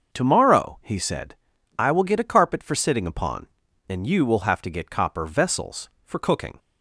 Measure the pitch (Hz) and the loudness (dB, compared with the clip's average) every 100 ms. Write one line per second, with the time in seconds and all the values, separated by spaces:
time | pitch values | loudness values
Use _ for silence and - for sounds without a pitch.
0 | _ - 131 185 262 143 - - - 101 | _ -2 2 4 6 4 2 -14 -8 -6
1 | - 71 - - _ _ _ - 127 170 | -4 -6 -8 -18 _ _ _ -2 0 2
2 | 190 208 233 226 170 - - 151 - 120 | 0 -2 4 4 4 0 -6 -2 0 0
3 | 87 - 78 53 - _ _ _ - 92 | -2 -4 -4 -6 -14 _ _ _ -10 -6
4 | 104 196 127 113 101 90 92 85 - - | -2 0 2 2 2 -2 -4 -8 -8 -2
5 | 87 - 80 78 175 - - - - _ | -2 -2 -4 -2 0 -2 -8 -14 -18 _
6 | _ - - 165 - - _ _ | _ -6 -2 -2 -4 -16 _ _